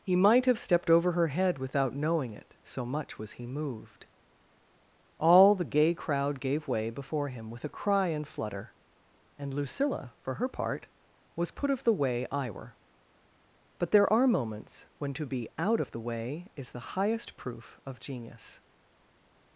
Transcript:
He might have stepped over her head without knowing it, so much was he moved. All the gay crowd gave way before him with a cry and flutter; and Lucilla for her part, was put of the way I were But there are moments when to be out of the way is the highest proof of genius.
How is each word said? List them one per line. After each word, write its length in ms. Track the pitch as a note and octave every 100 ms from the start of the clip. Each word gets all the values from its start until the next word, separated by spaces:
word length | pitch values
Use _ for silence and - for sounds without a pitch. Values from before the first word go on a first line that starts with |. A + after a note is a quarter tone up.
He 120 | -
might 300 | F3+ G3 B3
have 120 | B3+ A#3
stepped 300 | - F3 -
over 220 | E3 F3
her 160 | E3+ E3
head 320 | D3 F#3+ C#3+
without 340 | C3 C#3+ C#3
knowing 380 | C#3+ D3+ E3 B2
it, 260 | G#2+ - -
so 220 | - -
much 340 | A#2+ C#3+ - -
was 140 | A2
he 120 | -
moved. 640 | A#2+ C#3 D3+ A2 A2 - - _ _ _ _ _ _ _ _ _ _ _
All 340 | D#3+ F3+ G3
the 120 | G3
gay 280 | C#3 D3+ D#3+
crowd 460 | E3+ - C#3 C#3 C#3
gave 280 | C3 D3 D3
way 220 | A2+ A2
before 400 | A#2+ C3 D3+ C#3+
him 220 | B2 A2
with 120 | A#2
a 60 | D3
cry 380 | - G#3 G3+ F#3
and 200 | D#3 D3+
flutter; 480 | - G#2+ G2+ G#2 _ _ _ _ _ _ -
and 160 | C#3
Lucilla 640 | C3+ C#3 - C#4+ - B2 _
for 160 | -
her 120 | B2+
part, 420 | B3+ - G#2+ B2 - _ _ _ _
was 160 | - E3+
put 180 | - C#4
of 140 | C4+
the 100 | -
way 320 | F#3 C3+ A#2+ B2+
I 180 | C#3+ B2+
were 280 | - B2 - _ _ _ _ _ _ _ _ _ _
But 140 | E3+
there 200 | G#3 G3+
are 160 | A3 C4
moments 580 | F3 A2+ G#2+ - - - _
when 160 | C#3+
to 100 | C3+
be 240 | C#3 B2+ A2+ -
out 240 | F3 A3+
of 120 | C#3+
the 80 | A#2+
way 500 | A#2 A#2 A#2 D#3+ F3
is 160 | - B2+
the 260 | B2 - F#3
highest 400 | G#3 A3+ - -
proof 440 | B2+ A#2+ - -
of 140 | - B2
genius. 640 | - B2+ A#2 A2+ - - _ _ _ _ _ _ _ _ _